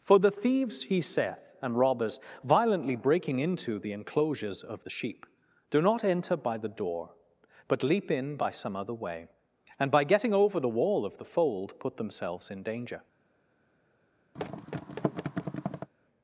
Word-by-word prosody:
For 200 - +9
the 200 +1 +6
thieves, 245 +4 +1
He 190 -2 +1
saith, 170 - -1
and 125 -3 -2
robbers, 125 -4 +3 0.2
violently 165 - +4
breaking 135 +2 +2
into 155 - -1
the 105 +1 -6
enclosures 105 - -1
of - - -11
the - - -13
sheep, - - -6 0.4
do 145 - +5
not 215 +4 +4
enter 180 -1 +2
by 115 -6 -2
the 110 0 -5
door, 85 -5 -6 0.5
but - - +1
leap 175 +9 +2
in 140 +3 -1
by - - -1
some 95 - -4
other 110 +4 -5
way, 85 -6 -8 0.5
and 140 0 +1
by 145 0 +7
getting 205 - +4
over 200 -3 +5
the 125 - +1
wall 120 - +2
of - - -7
the - - -13
fold 100 - -1
put 130 -1 -5
themselves 90 -3 -5
in 95 -2 -11
danger. 115 +3 -7
135 Hz, 150 wpm, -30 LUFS, 110-185 Hz, 0.5 s, For